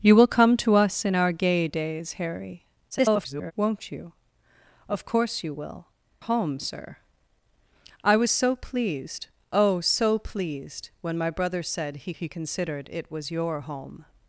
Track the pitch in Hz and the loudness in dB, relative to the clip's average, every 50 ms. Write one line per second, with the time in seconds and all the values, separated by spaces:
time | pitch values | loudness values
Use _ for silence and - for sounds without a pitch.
0 | - 208 214 220 240 240 - 233 233 233 247 226 - 226 208 202 208 196 - - | 10 10 10 10 8 8 8 6 6 6 6 4 4 4 6 6 4 4 0 -2
1 | - 202 190 180 180 180 170 165 185 180 180 175 170 156 - 160 156 156 160 156 | -2 0 2 2 2 2 0 0 0 2 2 2 0 0 -2 -4 -4 -4 -6 -8
2 | 165 - - - 175 165 165 190 196 190 180 175 _ _ _ _ _ _ - - | -8 -10 -8 -6 -6 -6 -6 -8 -10 -12 -14 -16 _ _ _ _ _ _ -2 2
3 | 262 220 214 208 - - 139 147 - 165 - - 208 220 220 - - - 151 147 | 2 4 4 2 -2 -6 -10 -8 -8 -8 -4 -2 -2 -2 -2 -4 -8 -12 -10 -12
4 | 156 170 _ _ _ _ _ _ _ _ _ _ _ _ _ _ _ - 208 190 | -12 -14 _ _ _ _ _ _ _ _ _ _ _ _ _ _ _ -8 -8 -6
5 | - - - 226 233 220 - - - 156 143 156 147 - - - 165 _ _ _ | -6 -2 0 0 0 0 -4 -8 -8 -8 -8 -8 -10 -10 -12 -14 -16 _ _ _
6 | _ _ _ _ - - 233 240 196 151 135 139 - - - - - - 208 _ | _ _ _ _ -4 -2 -2 0 0 -2 -4 -4 -8 -10 -10 -10 -12 -14 -16 _
7 | _ _ _ _ _ _ _ _ _ _ _ _ _ _ _ _ _ - - _ | _ _ _ _ _ _ _ _ _ _ _ _ _ _ _ _ _ -20 -20 _
8 | - 202 208 220 240 226 - - 254 247 262 - - - - 247 240 202 156 135 | 2 4 4 4 4 2 0 2 2 0 0 -2 -6 -6 -4 -2 -2 0 -2 -4
9 | 135 - - - - _ _ _ _ _ - 202 208 202 190 175 170 - - - | -6 -10 -12 -14 -16 _ _ _ _ _ 2 4 4 4 2 0 0 -2 0 2
10 | 233 214 220 214 - - - 202 185 165 147 139 143 151 - - - - _ _ | 2 2 2 0 -2 -6 -6 -4 -4 -4 -4 -6 -8 -12 -14 -16 -16 -18 _ _
11 | - 165 165 170 165 165 156 - 180 180 175 180 165 - - - 156 147 143 143 | -6 -4 -2 -2 -2 -2 -2 -2 -2 -2 -2 -4 -4 -4 -6 -4 -6 -6 -6 -8
12 | - 190 160 - 175 151 - 170 160 147 - - 180 156 147 143 139 - - 165 | -8 -8 -6 -6 -6 -6 -6 -6 -8 -6 -4 -4 -4 -4 -4 -8 -8 -8 -8 -10
13 | - _ 160 156 147 156 165 165 170 170 160 147 135 156 147 135 135 143 143 - | -8 _ -10 -8 -8 -6 -4 -4 -4 -4 -4 -6 -6 -8 -10 -10 -10 -12 -16 -16
14 | 151 _ _ _ _ | -20 _ _ _ _